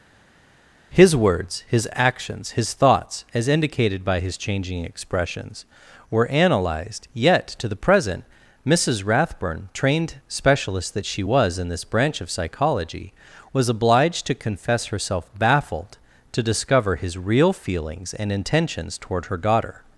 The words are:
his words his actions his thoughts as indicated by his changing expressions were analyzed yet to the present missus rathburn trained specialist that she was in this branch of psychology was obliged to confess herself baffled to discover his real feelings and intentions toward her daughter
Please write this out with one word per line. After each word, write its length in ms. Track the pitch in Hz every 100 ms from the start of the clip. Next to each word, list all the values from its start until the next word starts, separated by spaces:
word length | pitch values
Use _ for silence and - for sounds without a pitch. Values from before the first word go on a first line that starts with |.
| _ _ _ _ _ _ _ _ _
his 240 | - 185 147
words 480 | 104 85 90 - -
his 220 | 117 107
actions 560 | - 127 - - 98 101
his 240 | - 110
thoughts 500 | - 139 104 - - -
as 140 | 120 117
indicated 560 | 156 151 - 113 95
by 160 | 95 90
his 160 | 92 -
changing 480 | - 98 92 90
expressions 800 | 82 - - 92 87 - 101 101 - _ - - _
were 180 | 113 120
analyzed 800 | 139 180 117 90 78 92 - -
yet 340 | 120 139 170 - -
to 80 | 110
the 120 | 98
present 440 | - 196 113 87 - _ _ _ 127
missus 360 | 170 - 113
rathburn 680 | 98 117 165 - 90 82 95
trained 440 | - 135 156 165 - _
specialist 640 | - 135 139 - 95 -
that 140 | 104 -
she 180 | -
was 380 | 95 135 98 87
in 100 | 87
this 140 | 87
branch 380 | - 107 147 -
of 100 | 87
psychology 840 | - 82 - 147 127 82 85 87 _ - - -
was 160 | 135 120
obliged 560 | 110 117 120 165 -
to 100 | -
confess 520 | 131 113 101 - 120 -
herself 420 | 101 - 101 - 98
baffled 600 | 110 143 - 80 87 - _ _ _
to 100 | -
discover 540 | 113 104 - 135 101
his 220 | 87 92 90
real 360 | 90 120 175
feelings 640 | 190 - 90 78 85 92 -
and 140 | 104
intentions 680 | 101 98 156 165 - 85 -
toward 280 | - 92
her 120 | - 90
daughter 460 | 107 113 - - -